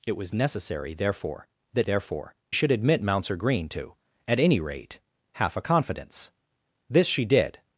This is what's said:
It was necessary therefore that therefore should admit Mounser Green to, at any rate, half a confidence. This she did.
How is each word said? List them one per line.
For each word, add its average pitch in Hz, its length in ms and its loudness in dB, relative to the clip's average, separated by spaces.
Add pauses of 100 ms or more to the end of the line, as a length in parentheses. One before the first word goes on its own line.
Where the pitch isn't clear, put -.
It 113 80 -4
was 90 200 -8
necessary 95 600 -4
therefore 87 540 -4 (260)
that 120 140 0
therefore 98 540 -2 (180)
should 147 200 2
admit 123 300 2
Mounser 98 340 0
Green 95 340 -2
to, - 240 -10 (320)
at 120 140 2
any 151 200 4
rate, 71 400 -10 (340)
half 90 220 0
a 95 40 -2
confidence. - 720 -2 (580)
This 156 180 4
she - 180 0
did. 101 340 2 (200)